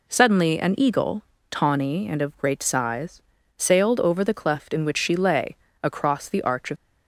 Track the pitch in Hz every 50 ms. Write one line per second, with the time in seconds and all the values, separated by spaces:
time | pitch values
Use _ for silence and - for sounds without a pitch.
0 | _ _ - - 247 240 208 185 170 160 160 - - 180 196 - 269 262 196 -
1 | - - - 214 _ _ _ _ _ _ - - 160 147 143 139 139 135 147 185
2 | 208 202 160 147 143 143 - _ - 139 143 - - - - 131 120 117 117 120
3 | 156 185 - - _ _ _ _ _ _ _ - - - 185 185 196 220 247 233
4 | - 175 170 185 202 214 214 - - 160 151 147 - - - 160 156 151 147 -
5 | - - 175 175 190 190 160 131 - - - _ _ _ _ _ - 147 - -
6 | - 147 143 147 - - - - - - 127 127 - - 147 - _ _ _ _
7 | _